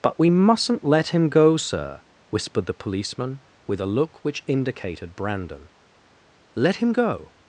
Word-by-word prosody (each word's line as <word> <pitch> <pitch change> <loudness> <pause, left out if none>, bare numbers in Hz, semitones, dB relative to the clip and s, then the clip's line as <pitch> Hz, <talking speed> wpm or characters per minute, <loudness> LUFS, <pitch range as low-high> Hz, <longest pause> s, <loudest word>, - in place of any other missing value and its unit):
"But - - 0
we 165 +1 +5
mustn't 225 +6 +4
let 155 +2 +3
him 165 -2 +3
go, 155 +1 +6
sir," 75 - -5 0.3
whispered - - -3
the - - -4
policeman, 110 +7 -6 0.3
with 100 - -3
a 95 - -3
look 140 +11 -2
which 145 0 -4
indicated 100 - -4
Brandon." 100 -4 -7 0.9
Let 180 +4 +2
him 235 0 +1
go 240 0 -1
145 Hz, 150 wpm, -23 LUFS, 100-165 Hz, 0.9 s, go